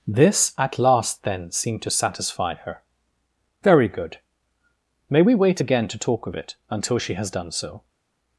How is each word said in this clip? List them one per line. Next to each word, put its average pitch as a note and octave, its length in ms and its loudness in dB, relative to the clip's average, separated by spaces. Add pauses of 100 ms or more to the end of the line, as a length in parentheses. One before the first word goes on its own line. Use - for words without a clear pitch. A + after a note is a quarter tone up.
This C3+ 500 4
at - 220 -4
last B2 440 2
then F#2 280 -6
seemed A2 320 -4
to - 80 -6
satisfy F#2 640 -4
her. - 260 -14 (800)
"Very D#3 260 6
good. F2 300 -8 (920)
May D3 120 4
we A#3 140 6
wait F#3 260 2
again A#2+ 300 0
to A2+ 100 -10
talk - 280 -2
of E2+ 80 -8
it - 200 -12 (160)
until G#2+ 280 -2
she G#2 160 -6
has F#2+ 160 -6
done F2 200 -8
so?" - 320 -10 (560)